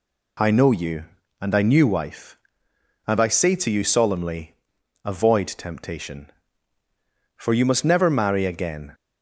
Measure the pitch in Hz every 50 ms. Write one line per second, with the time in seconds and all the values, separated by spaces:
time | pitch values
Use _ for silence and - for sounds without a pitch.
0 | _ _ _ _ _ _ _ - 107 107 107 120 135 139 117 85 85 82 80 78
1 | 78 - _ _ _ _ _ _ 95 98 98 104 101 110 135 160 156 113 95 82
2 | 76 73 - - - - - _ _ _ _ _ _ _ _ _ _ _ _ _
3 | _ - 110 104 113 110 - - - 180 190 180 - 120 104 104 101 - - 120
4 | 117 104 95 87 87 85 82 82 82 - _ _ _ _ _ _ _ _ _ _
5 | _ 101 98 85 113 113 113 104 92 - - - - 90 82 - - - 85 78
6 | - - 71 71 73 - _ _ _ _ _ _ _ _ _ _ _ _ _ _
7 | _ _ _ _ _ _ _ _ - 117 117 117 127 127 127 - - 156 170 175
8 | 185 170 147 123 107 101 98 98 95 92 87 85 92 82 78 76 76 73 - _
9 | _ _ _ _